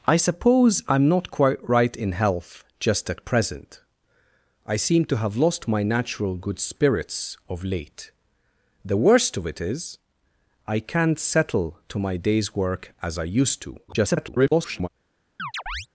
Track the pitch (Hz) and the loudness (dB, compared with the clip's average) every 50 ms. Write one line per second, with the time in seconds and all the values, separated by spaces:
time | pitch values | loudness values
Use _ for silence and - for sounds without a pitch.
0 | _ - 156 170 - 180 170 - - 240 247 254 247 233 185 - - - 139 135 | _ 2 2 4 2 0 -2 2 4 4 6 6 6 4 4 0 0 0 2 4
1 | 139 147 175 185 180 - - - 139 131 135 - - - 120 120 120 120 - - | 6 4 4 2 -2 -4 0 2 2 2 2 -2 -2 2 4 4 4 2 0 -4
2 | 113 98 90 92 107 104 92 87 - - - - _ _ _ _ - 113 101 - | -4 -4 0 2 2 2 2 0 -6 -12 -20 -20 _ _ _ _ 0 0 0 0
3 | - - 85 - _ - 123 120 113 - 90 - - _ - _ _ _ _ _ | -2 -6 -8 -8 _ 0 0 0 0 0 -6 -12 -14 _ -20 _ _ _ _ _
4 | _ _ _ _ _ _ _ _ _ _ _ _ _ - 107 104 - - 165 170 | _ _ _ _ _ _ _ _ _ _ _ _ _ -4 -2 -2 0 2 2 2
5 | 160 - 143 110 113 104 101 117 147 175 170 - - 117 110 104 104 104 113 120 | 4 2 0 0 0 -2 0 2 2 2 0 -2 -2 -2 0 0 2 0 0 0
6 | 120 - - - 107 95 92 87 92 101 95 - - - - _ 147 143 117 85 | -2 -4 -4 -4 -4 -4 -4 -4 -4 -6 -6 -6 -8 -10 -2 _ 2 2 2 0
7 | 73 - - - - - - _ _ - 92 85 92 95 95 87 71 - _ - | -4 -6 -10 -10 -10 -12 -14 _ _ -10 -8 -6 -4 -4 -4 -4 -6 -10 _ -20
8 | - - _ _ _ _ _ _ _ _ _ _ _ _ _ _ _ 95 98 101 | -20 -20 _ _ _ _ _ _ _ _ _ _ _ _ _ _ _ -2 0 2
9 | 123 185 233 247 - - - - 82 82 73 - 85 90 120 165 - - - _ | 6 6 6 6 4 0 -4 -4 -6 -6 -6 -6 -6 -6 -6 -6 -10 -14 -16 _
10 | _ _ _ _ _ _ _ _ _ _ _ _ _ - 107 110 - - - 170 | _ _ _ _ _ _ _ _ _ _ _ _ _ -4 -4 -4 -4 -2 -2 0
11 | 165 160 156 - - - - 160 156 - - 107 85 78 - _ _ _ - 107 | 2 2 0 0 -4 0 0 0 0 2 -2 -2 -2 -2 -6 _ _ _ -6 -4
12 | 98 95 92 90 90 107 107 110 104 - _ 104 95 92 92 - - - _ _ | -2 -2 -4 -2 0 0 0 2 0 -2 _ -2 -2 -2 -2 -6 -8 -20 _ _
13 | - 87 82 87 80 85 95 123 139 131 - _ - - 62 - _ - - 117 | -8 -6 -6 -6 -6 -2 0 0 2 0 0 _ -8 -14 -16 -16 _ -6 -2 -2
14 | 104 - 175 165 - - - 127 131 143 151 165 - - - - 90 90 _ _ | 0 0 0 -2 -4 -4 0 2 2 4 2 0 0 -4 -6 -6 -6 -6 _ _
15 | _ _ _ _ _ _ _ - 1077 - - - - 960 - 1077 - _ | _ _ _ _ _ _ _ -12 -12 -10 -10 -10 -10 -8 -10 -10 -12 _